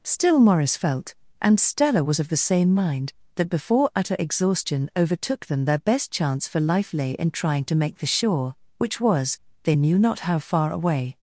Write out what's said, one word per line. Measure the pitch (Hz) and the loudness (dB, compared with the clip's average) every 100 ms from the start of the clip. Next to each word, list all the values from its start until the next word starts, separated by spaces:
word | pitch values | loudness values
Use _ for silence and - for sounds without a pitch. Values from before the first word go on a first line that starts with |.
Still | - - 359 311 | -8 0 4 6
Morris | 220 170 143 - | 6 6 2 -2
felt, | 170 131 - - - _ | -2 -4 -8 -20 -20 _
and | 208 214 | 2 2
Stella | - - 294 220 | 2 0 2 2
was | 143 151 | 0 -2
of | 151 | -2
the | 156 | -4
same | - 180 180 | 0 2 2
mind, | 190 180 135 135 - - | 2 0 -2 -6 -10 -14
that | - 175 | -6 -2
before | 165 - 240 285 | -4 0 0 0
utter | - 190 196 | -2 -4 -4
exhaustion | 156 - 185 185 - 143 139 | -4 -2 -2 -2 -2 -4 -2
overtook | 180 170 175 - 269 - | -2 0 -2 -4 -6 -4
them | 139 | -2
their | 135 151 | 0 0
best | - 262 - | 0 -2 -2
chance | - 147 135 - | -4 -2 -2 -4
for | 160 | -2
life | 156 180 202 | 0 0 -2
lay | 156 131 | -4 -4
in | - 170 | -2 -4
trying | - 170 143 | -2 -2 -2
to | 135 | 0
make | 156 151 - | 0 -2 -4
the | 143 | -4
shore, | - 233 160 127 - - _ | -2 0 0 -2 -8 -20 _
which | 233 - | -6 0
was, | 233 156 135 - - - | 0 2 -2 -8 -14 -6
they | - | 0
knew | 147 147 180 | 2 4 4
not | 226 - | 2 0
how | 170 165 | -2 -2
far | - 165 156 | 0 0 0
away. | - 175 143 127 - _ | -2 -2 -2 -4 -10 _